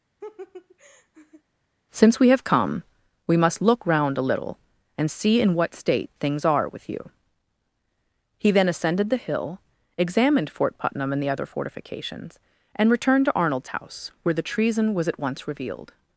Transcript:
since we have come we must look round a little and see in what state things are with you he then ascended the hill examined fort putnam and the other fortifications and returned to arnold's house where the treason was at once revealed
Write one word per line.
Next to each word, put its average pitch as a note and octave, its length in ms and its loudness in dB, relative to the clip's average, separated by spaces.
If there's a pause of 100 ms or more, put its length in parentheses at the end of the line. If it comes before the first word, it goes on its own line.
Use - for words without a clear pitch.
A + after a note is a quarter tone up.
(1900)
since A3 280 4
we B3 80 6
have B3+ 160 4
come G#2 400 0 (420)
we E3+ 100 2
must E3+ 260 2
look A3+ 240 2
round D3 300 0
a C3 120 -2
little - 300 -4 (380)
and D#3 140 -2
see A3 300 2
in G3+ 140 2
what E3 200 -2
state - 360 -2 (100)
things C#3+ 240 -2
are C#3+ 240 2
with - 200 -14
you - 220 -10 (1300)
he G#3 140 2
then F#3+ 160 4
ascended F3+ 420 0
the B3+ 60 0
hill D#3 440 -6 (380)
examined G3 520 2
fort - 280 -2
putnam C3+ 340 -4
and C#3 100 -2
the C#3 80 -2
other C#3 160 -4
fortifications - 920 -10 (380)
and A3 160 4
returned C4+ 340 2
to C#4+ 80 0
arnold's D3+ 360 0
house - 440 -10 (100)
where E3+ 120 0
the D#3+ 80 0
treason A3 520 0
was E3+ 140 0
at - 100 -6
once C#3+ 300 -6
revealed A#2 460 -10 (220)